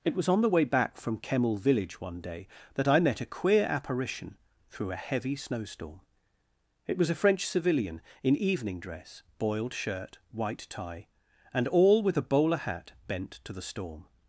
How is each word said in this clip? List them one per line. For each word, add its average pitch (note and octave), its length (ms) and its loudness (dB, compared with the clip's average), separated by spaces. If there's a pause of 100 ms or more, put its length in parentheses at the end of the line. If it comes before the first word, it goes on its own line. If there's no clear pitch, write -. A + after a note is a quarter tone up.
It - 120 0
was F3 120 0
on F#3 140 4
the A#3 80 4
way E3+ 140 4
back B2+ 340 0
from A2 240 -4
Kemmel A#2+ 360 0
village G2+ 440 2
one F2 200 -8
day F2 260 -10 (260)
that C3+ 140 0
I C#3+ 120 6
met D3+ 220 2
a B2+ 40 -4
queer G#3 400 2
apparition C3 680 -6 (340)
through G2 220 -6
a F2+ 140 -6
heavy C3 300 -4
snowstorm. G2+ 680 -8 (880)
It - 100 -2
was E3+ 140 2
a D#3+ 100 -4
French G3 240 4
civilian C#3 560 0 (220)
in C3+ 120 6
evening B2+ 440 -2
dress E2+ 440 -12 (140)
boiled A2 360 -2
shirt, - 440 -6 (140)
white G#2+ 380 -6
tie, F2 380 -10 (460)
and B2 140 0
all G3 340 6
with G3 140 0
a C#3+ 60 2
bowler D#3 360 2
hat F2 360 -6 (140)
bent F#2 360 -6
to - 80 -12
the F#2 100 -8
storm. E2 440 -10 (220)